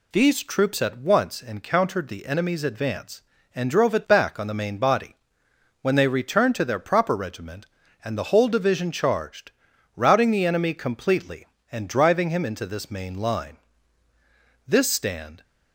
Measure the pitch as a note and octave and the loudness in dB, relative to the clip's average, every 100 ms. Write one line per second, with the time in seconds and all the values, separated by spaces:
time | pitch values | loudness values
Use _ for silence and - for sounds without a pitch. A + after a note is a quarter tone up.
0 | _ - C#4 C#4 - - G3+ - G#2+ B2 | _ 2 4 2 -4 0 0 0 -4 -4
1 | C#3+ G3 F2+ - A#2 G#2 - F3 F#3+ F#3+ | 2 2 2 -8 -12 -12 -2 0 0 -4
2 | C3+ G2+ - D3+ F3 E3+ C#3+ A2 C3+ F2+ | -8 -12 -4 -4 -2 -4 -6 -4 -4 -6
3 | - - _ _ _ - B2+ E3+ A#3 G#3 | -12 -20 _ _ _ -6 0 2 2 0
4 | G#3+ G3+ F2+ - G#2 G#2 G#2 G2+ C3 B2+ | 4 4 4 -4 -6 -4 -4 0 0 0
5 | - _ _ _ _ _ _ _ - C#3 | -2 _ _ _ _ _ _ _ 0 2
6 | C3+ C3 B2 G3+ B3+ A#3+ C#3 G2+ - G3+ | 4 0 0 2 2 0 -2 -4 0 0
7 | A3+ G#2+ F#2 - E2 F2+ - _ _ _ | 2 -2 -4 -10 -16 -16 -20 _ _ _
8 | A2+ G#2+ G2+ G3+ B3 A3 F#3+ F3 F3 - | -8 -6 2 4 4 0 0 -2 -4 -2
9 | C#3+ F#2+ D2+ - - _ _ _ _ - | 0 0 -6 -16 -20 _ _ _ _ 0
10 | B2 G#3 A#3 G#3 F3+ E3+ E3+ D#3 C#3 A#2 | 4 6 4 2 0 0 -2 -4 -6 -4
11 | - F#3+ - F2 _ _ _ A#2 G2 B2+ | -2 -2 -2 -16 _ _ _ -10 -4 2
12 | D#3+ E3+ E3+ F3 C3+ G#2+ F#2+ G#2 - G2 | 4 2 -2 -2 -4 -6 -8 -8 -8 -10
13 | F#2 F#2 A2 G#2 D2 D#2 _ _ _ _ | -8 -4 -4 -4 -8 -18 _ _ _ _
14 | _ _ _ _ _ _ - A3 C4 - | _ _ _ _ _ _ 0 2 2 -2
15 | G#2 E2+ D#2 E2 _ _ _ | -4 -6 -12 -18 _ _ _